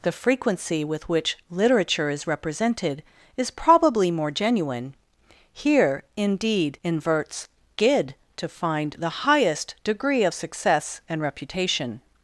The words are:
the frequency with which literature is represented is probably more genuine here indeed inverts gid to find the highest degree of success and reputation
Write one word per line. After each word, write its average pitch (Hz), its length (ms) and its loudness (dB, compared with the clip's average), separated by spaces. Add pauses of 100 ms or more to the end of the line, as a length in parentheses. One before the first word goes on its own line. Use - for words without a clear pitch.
the 175 80 0
frequency 185 720 -2
with 151 260 -6
which 160 280 0 (140)
literature 185 580 2
is 147 160 -4
represented 160 760 -2 (340)
is 254 140 -4
probably 302 580 4
more 156 220 -2
genuine 143 640 -2 (580)
here 220 520 2 (120)
indeed 202 680 0
inverts 160 640 -2 (300)
gid 202 380 2 (220)
to 160 120 -8
find 151 460 -4
the 165 240 -6 (100)
highest 233 540 2
degree 240 400 0
of 170 100 2
success - 800 -2
and 156 120 -4
reputation 143 800 -4 (240)